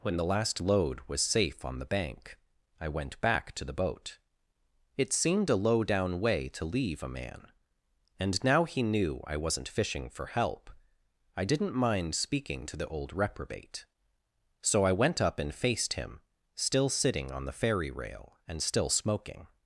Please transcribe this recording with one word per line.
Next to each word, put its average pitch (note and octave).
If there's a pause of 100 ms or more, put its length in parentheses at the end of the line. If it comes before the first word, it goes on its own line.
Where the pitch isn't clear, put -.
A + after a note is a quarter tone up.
When F2
the E2+
last G2+
load F2
was -
safe -
on C2
the C2
bank, F2+ (420)
I E2
went D2
back A2
to -
the C#2
boat. - (800)
It C3+
seemed F#3
a B2
low A2+
down F#2
way F2+
to -
leave F2
a C2+
man, B1+ (680)
and F#2+
now C#3+
he D#3
knew G#2
I D2+
wasn't D2+
fishing C#2+
for -
help, - (640)
I F#2
didn't D#3
mind G#2
speaking C#2
to -
the D#2
old C#2
reprobate. - (760)
So -
I F#2+
went A#2+
up F2+
and D2
faced -
him, - (340)
still C3+
sitting D#2
on C2+
the C2+
ferry F#2+
rail, - (100)
and E2
still -
smoking. - (180)